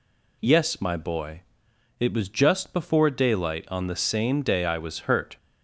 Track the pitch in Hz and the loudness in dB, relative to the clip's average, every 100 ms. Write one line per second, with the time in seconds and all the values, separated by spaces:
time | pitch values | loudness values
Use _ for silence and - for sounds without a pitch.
0 | _ _ _ _ 117 160 156 - 92 85 | _ _ _ _ 4 4 2 -4 -2 -2
1 | 82 82 76 82 _ _ _ _ _ _ | -2 -4 -6 -10 _ _ _ _ _ _
2 | 120 110 98 - 139 185 - 175 - 156 | -2 0 -4 2 2 2 -4 -6 0 2
3 | 151 127 127 104 82 80 - 92 92 87 | 2 2 2 2 0 -4 -4 -4 -2 -2
4 | - 110 120 143 120 92 87 82 80 - | -2 0 0 0 0 0 0 -2 -6 -8
5 | - 117 - - _ _ | -2 -2 -2 -18 _ _